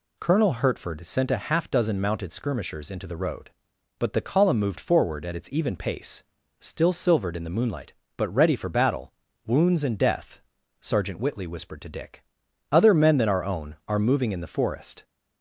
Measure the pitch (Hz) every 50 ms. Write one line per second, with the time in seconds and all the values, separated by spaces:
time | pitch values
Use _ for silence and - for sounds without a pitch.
0 | _ _ _ _ - - 180 214 220 185 131 117 - 131 123 - - 90 80 78
1 | 82 - - 131 131 127 123 98 - - 151 170 - - - 127 110 110 101 95
2 | 98 101 107 104 98 85 - - - 143 139 117 90 - - 78 73 - 98 90
3 | 98 85 85 82 92 85 71 - - - _ _ _ _ _ _ _ _ _ _
4 | 123 113 - 113 - - - 190 208 190 135 110 101 101 87 - - - 175 165
5 | 117 85 78 73 78 87 85 85 - - 131 156 151 131 92 - - 113 85 -
6 | - - - - _ _ _ _ _ _ _ _ - - - - 160 180 175 -
7 | - 180 170 135 101 87 82 85 82 82 87 110 123 120 90 71 69 - _ _
8 | _ _ _ - 110 90 95 120 151 170 139 - - 90 82 117 131 123 90 65
9 | 64 - _ _ _ _ _ _ _ 107 117 147 170 180 180 156 147 131 113 92
10 | 127 120 - - - - - - _ _ _ _ _ _ _ _ - - 120 104
11 | 95 107 90 85 113 143 - 104 92 82 85 80 - _ 80 76 - 80 78 80
12 | 64 - - - _ _ _ _ _ _ _ _ _ _ 139 165 202 220 190 156
13 | 156 156 156 131 117 107 98 92 - 98 95 80 76 73 76 _ _ - 104 104
14 | 107 117 139 135 131 110 98 87 85 - - - 127 98 76 - - - - -
15 | _ _ _ _ _ _ _ _